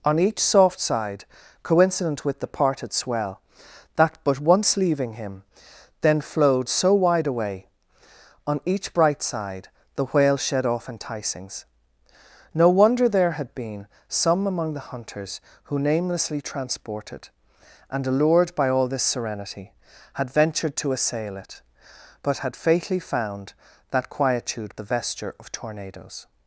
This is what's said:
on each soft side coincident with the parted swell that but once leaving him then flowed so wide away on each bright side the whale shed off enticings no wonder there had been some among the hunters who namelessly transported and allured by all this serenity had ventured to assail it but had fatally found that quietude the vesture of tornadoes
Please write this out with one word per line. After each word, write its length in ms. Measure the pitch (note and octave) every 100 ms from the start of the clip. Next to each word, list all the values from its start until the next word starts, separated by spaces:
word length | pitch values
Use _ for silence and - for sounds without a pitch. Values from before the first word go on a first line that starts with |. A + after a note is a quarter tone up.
on 140 | D3+ D#3
each 220 | F#3+ -
soft 400 | - G3+ F#3 -
side 460 | - B2 G#2 G2+ - - - _
coincident 640 | - E3 F#3 - E3+ C#3+
with 140 | D3 C3+
the 80 | B2
parted 440 | - C#3 C3+ A2+
swell 480 | - - A#2 G2+ F#2+ _ _ - - _ -
that 200 | D#3+ -
but 160 | - C3+
once 360 | D3 F#3+ G#3+
leaving 380 | - F#3 C#3+ B2
him 300 | A2+ G#2 G2 _ _ - - - _
then 200 | D#3 D3+
flowed 460 | - D#3+ C#3+ C3 B2
so 240 | - F#3
wide 360 | G3+ F3+ E3+ C#3+
away 400 | A#2+ G#2 F#2+ _ _ _ _ _ - - _ -
on 140 | D3
each 300 | F3 F#3+ -
bright 260 | - D#3 D3
side 460 | - A#2+ G2+ F#2+ - _ _ -
the 80 |
whale 320 | C3 D3 C#3 C#3
shed 280 | - C3
off 220 | B2+ A#2+ -
enticings 800 | A2+ - A2 - F2 G2 - _ _ _ _ _ _ - - _
no 160 | D#3+ F3
wonder 400 | F#3 G#3+ A#3+ A#3+
there 260 | G3 F3
had 200 | D3+ B2+
been 320 | - A2+ G#2 G2+ _ _
some 400 | - E3 F3+ G3+
among 260 | F3+ D#3+
the 160 | D3 -
hunters 500 | B2 A2+ G#2 G2 - _ -
who 120 | - C#3+
namelessly 640 | C#3+ D#3 F3+ F3 - D3
transported 880 | - C#3+ B2+ - - G#2+ - - - _ _ _ - - _
and 160 | C#3 C3
allured 480 | C3 D#3 E3+ F3+
by 140 | - C3+
all 180 | C3 B2+
this 160 | C3
serenity 680 | - C3 A#2 G#2 G2+ - G2 _ _ - -
had 180 | - C3
ventured 440 | D3+ D#3+ D#3 D#3 -
to 160 | D3
assail 440 | C3 - A#2 G#2+ G2
it 240 | - - _ _ - - - _
but 160 | C#3+ C3+
had 160 | B2+
fatally 440 | - E3 E3+ - F#3
found 540 | - C3 G#2+ G2+ G2 _ _ _ _
that 180 | C3 -
quietude 640 | - C3+ B2 - - G#2+ -
the 80 |
vesture 500 | G#2 A#2+ - - G#2 -
of 100 | -
tornadoes 760 | - A#2 G#2 G2 F#2 F#2 - - _